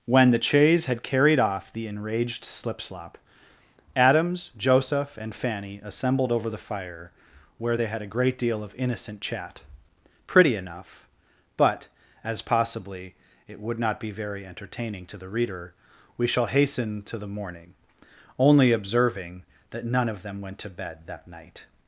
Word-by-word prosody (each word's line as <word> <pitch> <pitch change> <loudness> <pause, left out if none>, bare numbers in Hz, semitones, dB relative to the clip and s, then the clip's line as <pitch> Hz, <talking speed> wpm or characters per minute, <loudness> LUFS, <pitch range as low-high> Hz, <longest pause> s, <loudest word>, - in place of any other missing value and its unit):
When 130 +1 +7
the 115 -1 +3
chaise 150 +6 +5
had 125 -2 -2
carried 145 +2 +4
off 95 -4 0
the 115 0 -7
enraged 110 +3 -4
Slipslop, - - -6 0.8
Adams, 160 +8 +4
Joseph, 130 +3 +2
and 110 0 -8
Fanny 100 -4 -5
assembled 130 +4 0
over 115 -1 0
the 110 - -7
fire, 90 -5 -9 0.5
where 120 0 0
they 115 -1 -1
had 110 0 -6
a - - -8
great 125 +5 0
deal 115 -4 -1
of 100 - -13
innocent 120 -5 -3
chat, - - -7 0.6
pretty 160 -11 +7
enough; 90 -3 -12 0.5
but, - - +3 0.4
as 110 -2 -3
possibly 100 -6 -2 0.3
it - - -16
would 115 +2 -5
not 110 0 -1
be 110 -3 -6
very 100 -2 -7
entertaining 100 +1 -9
to 105 - -12
the 95 0 -13
reader, 95 -5 -4 0.4
we 120 0 0
shall 120 0 +2
hasten 125 -7 +1
to 115 +3 -7
the 105 -1 -9
morning; 90 -4 -10 0.6
only 135 -2 +7
observing 100 -5 0 0.3
that - - -8
none 120 0 +1
of 105 -5 -7
them 100 -1 -9
went 95 0 -11
to 105 - -8
bed 80 -3 -10
that - - -12
night. - - -16
115 Hz, 155 wpm, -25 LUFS, 100-125 Hz, 0.8 s, When